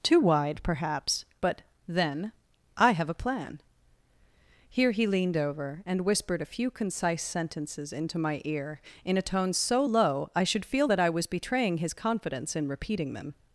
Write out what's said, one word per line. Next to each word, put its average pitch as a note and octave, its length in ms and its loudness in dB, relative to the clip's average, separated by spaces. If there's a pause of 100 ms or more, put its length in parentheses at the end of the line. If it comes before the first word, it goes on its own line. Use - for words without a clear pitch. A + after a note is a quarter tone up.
Too E4+ 160 6
wide, D#3 440 4
perhaps, D3+ 640 -2 (140)
but, - 220 0 (240)
then, E3+ 460 -2 (460)
I A#3 140 6
have D#3+ 180 0
a E3 40 -4
plan." A#3+ 460 -6 (1120)
Here B3+ 200 4
he A3 140 2
leaned F#3 300 2
over D3 480 -2
and F#3 220 -2
whispered F#3 340 0
a - 140 -10
few B3 160 -2
concise F3 540 -2
sentences D3+ 680 -6
into D#3 260 -4
my D#3 260 -2
ear D3+ 360 -6 (240)
in F#3 140 2
a F#3+ 40 2
tone F#3 300 0
so B3 320 2
low G#3 540 2
I F3+ 80 4
should F#3 220 -2
feel C#4 220 2
that G3 120 4
I F3 80 4
was E3 200 0
betraying F#3 500 0
his E3 160 -4
confidence D#3+ 640 -4
in D3+ 120 -2
repeating C#3 460 -4
them. C#3 220 -10 (180)